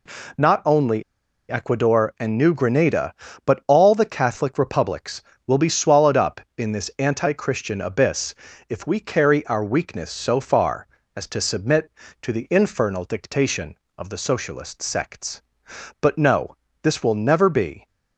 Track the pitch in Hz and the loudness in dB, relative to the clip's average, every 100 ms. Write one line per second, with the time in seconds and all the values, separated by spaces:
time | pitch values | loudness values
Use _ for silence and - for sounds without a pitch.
0 | - - - - 151 202 151 151 131 110 | -20 -20 -14 0 2 4 2 2 2 -2
1 | - _ _ _ - 120 - 117 113 113 | -4 _ _ _ -8 -8 -4 0 4 2
2 | 110 _ 113 110 160 147 123 131 165 90 | 2 _ -4 0 0 2 0 2 2 0
3 | 71 _ - - - 139 - 147 202 214 | -4 _ -20 -6 -2 0 4 6 6 4
4 | 208 - 127 - 139 - 131 - 98 80 | -2 0 -2 -2 -4 -2 -2 0 -2 -4
5 | - - _ _ - 135 160 - - 147 | -10 -18 _ _ -2 0 2 0 4 6
6 | 151 131 98 - - - 110 104 - - | 6 4 0 -4 -20 -8 -6 -4 -8 -4
7 | 139 143 165 143 - 127 - 101 92 98 | -4 -2 -4 -4 -4 -6 -6 -6 -4 0
8 | 120 76 - - - - _ 110 - 208 | 0 0 -10 -14 -20 -20 _ -10 -4 -4
9 | - 170 147 147 - 110 104 135 175 90 | -2 2 2 2 0 -4 0 -2 -2 -10
10 | 78 - - 127 - 123 82 58 - _ | -10 -6 -2 -2 2 2 2 -4 -12 _
11 | _ - - 110 - 98 107 156 156 _ | _ -16 -10 -6 -4 -4 0 0 0 _
12 | - _ - 110 127 180 208 - 107 95 | -20 _ -6 -6 0 2 2 0 -2 -2
13 | 90 107 - 139 135 - 78 - _ - | -6 -8 -6 -2 -2 -4 -10 -14 _ -16
14 | 90 98 - 127 - 65 - - - - | -12 -8 -4 -4 -4 -12 -14 -12 -6 -6
15 | - - - - _ _ _ - - _ | -6 -12 -14 -14 _ _ _ -20 -20 _
16 | 147 - 147 98 - _ _ _ 156 - | -2 2 2 2 -2 _ _ _ -2 0
17 | 120 107 113 160 196 135 85 65 _ _ | 0 0 2 4 4 2 -2 -8 _ _
18 | _ | _